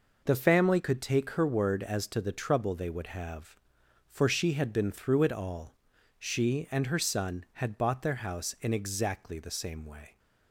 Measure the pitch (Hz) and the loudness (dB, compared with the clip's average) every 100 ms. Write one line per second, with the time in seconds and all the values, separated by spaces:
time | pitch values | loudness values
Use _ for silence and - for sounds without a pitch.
0 | _ _ - 131 170 170 185 185 - 131 | _ _ 0 4 6 8 6 4 2 -2
1 | - 135 135 - 156 113 101 98 107 104 | 2 0 2 0 2 4 2 2 0 -2
2 | - 117 98 - - 143 104 87 90 85 | -2 -2 -2 -6 0 0 2 -2 -4 -4
3 | 82 95 82 80 - - _ _ _ _ | -8 -8 -8 -10 -14 -20 _ _ _ _
4 | _ - 139 - 175 143 127 110 101 - | _ 0 0 2 0 0 0 0 0 -2
5 | - 135 156 110 95 87 80 _ _ _ | 2 4 4 2 -6 -8 -12 _ _ _
6 | _ _ - - 120 139 160 135 127 165 | _ _ -6 0 2 0 -2 -4 -2 -2
7 | - 107 95 90 - - 123 104 117 127 | 0 -2 -2 -6 -10 -6 -6 0 0 0
8 | 156 131 110 87 - - 117 113 101 98 | -2 -2 -4 -6 -6 -4 -2 -2 -4 -2
9 | 107 95 - 80 80 - 90 80 78 73 | -2 -2 -8 -10 -8 -8 -6 -8 -12 -14
10 | 73 _ _ _ _ | -20 _ _ _ _